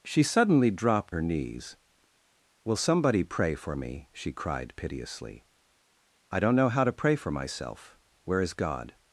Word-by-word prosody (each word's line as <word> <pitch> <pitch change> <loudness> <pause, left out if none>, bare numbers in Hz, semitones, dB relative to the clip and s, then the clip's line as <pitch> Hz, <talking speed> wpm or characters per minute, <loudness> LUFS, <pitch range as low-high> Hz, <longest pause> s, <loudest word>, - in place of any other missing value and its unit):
She 155 - +3
suddenly 150 - +5
dropped 105 -2 0
her 85 -2 -5
knees. 65 -8 -5 0.9
"Will 110 -1 0
somebody 135 - +3
pray - - -1
for 75 - -8
me?" 65 -1 -9
she - - -8
cried 60 -1 -6
piteously. 60 -3 -10 0.9
"I 95 - -2
don't 110 +5 +4
know 130 0 +6
how 130 +2 +3
to 125 - +2
pray 150 0 +2
for 145 - -5
myself. 70 -2 -8 0.3
Where 95 +2 0
is 90 -2 -2
God?" 65 -8 -5
95 Hz, 160 wpm, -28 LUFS, -, 0.9 s, know